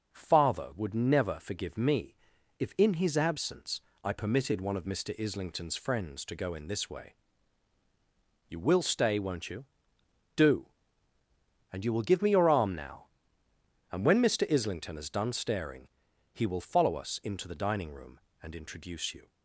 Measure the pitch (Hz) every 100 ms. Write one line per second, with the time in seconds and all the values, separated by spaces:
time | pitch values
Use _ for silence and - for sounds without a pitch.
0 | _ - - 160 139 90 65 73 104 110
1 | 123 143 101 80 - 92 87 - 127 135
2 | 71 _ _ _ _ _ - - 214 165
3 | 180 147 160 151 - - - - _ _
4 | 98 101 107 131 131 98 95 95 87 92
5 | - - 110 98 90 - 85 - - 120
6 | 85 69 - 87 92 80 76 101 - 67
7 | - _ _ _ _ _ _ _ _ _
8 | _ _ _ _ _ 85 104 180 - -
9 | 117 104 95 87 - 92 - _ _ _
10 | _ _ _ - 156 98 - _ _ _
11 | _ _ _ _ _ _ _ 92 110 113
12 | 110 175 208 196 170 143 104 82 69 64
13 | - _ _ _ _ _ _ _ _ 95
14 | 113 233 240 - - 147 107 85 - 78
15 | 78 104 113 120 - 104 76 65 - _
16 | _ _ _ - 110 90 - 180 143 76
17 | - - - 98 87 80 98 104 82 69
18 | 64 64 _ _ 80 80 78 82 87 85
19 | - - - _